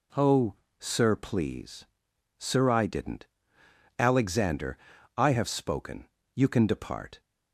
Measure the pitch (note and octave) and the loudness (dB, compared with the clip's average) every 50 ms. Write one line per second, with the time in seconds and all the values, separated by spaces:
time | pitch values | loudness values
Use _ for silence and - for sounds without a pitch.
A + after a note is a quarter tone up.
0 | _ _ - C#3 C#3+ C#3 C#3 C3+ A#2+ G#2 - _ _ _ _ _ - - - - | _ _ -2 2 4 4 6 4 2 0 -4 _ _ _ _ _ -10 -6 0 2
1 | A#2+ A2 G#2 - - - - F#2+ D#2 C2+ B1+ B1 - - - - - _ _ _ | 4 4 2 0 -2 -4 -2 -2 -2 -2 -6 -10 -12 -14 -18 -20 -20 _ _ _
2 | _ _ _ _ _ _ _ _ - - - B2+ C3 B2+ A#2 A2+ A2 F2+ - D2+ | _ _ _ _ _ _ _ _ -8 -2 0 2 2 4 4 2 2 0 -2 -6
3 | - B1+ A#1+ - - _ _ _ _ _ _ _ _ _ _ _ _ _ _ - | -6 -6 -10 -10 -12 _ _ _ _ _ _ _ _ _ _ _ _ _ _ 0
4 | A#2 B2 B2+ C3 A#2 F#2 E2+ A#2 G#2 F2 D2+ C#2 D2 C2+ C2 _ - - - - | 2 2 2 2 0 0 0 0 0 0 0 -2 -4 -8 -10 _ -20 -20 -20 -20
5 | - _ _ - B2+ D3 C3 A#2+ G2 - - - - - D#2 C2+ _ - C2 - | -20 _ _ 0 0 2 2 0 -2 -4 -6 -8 -6 -6 -6 -6 _ -10 -14 -14
6 | - _ _ _ _ _ _ B2 C3 C3 - B2 A2 G2 G#2+ - - - B1+ G#1+ | -16 _ _ _ _ _ _ 0 0 2 4 2 2 2 0 -4 -4 -10 -10 -10
7 | - - - - _ _ _ _ _ _ | -10 -16 -18 -20 _ _ _ _ _ _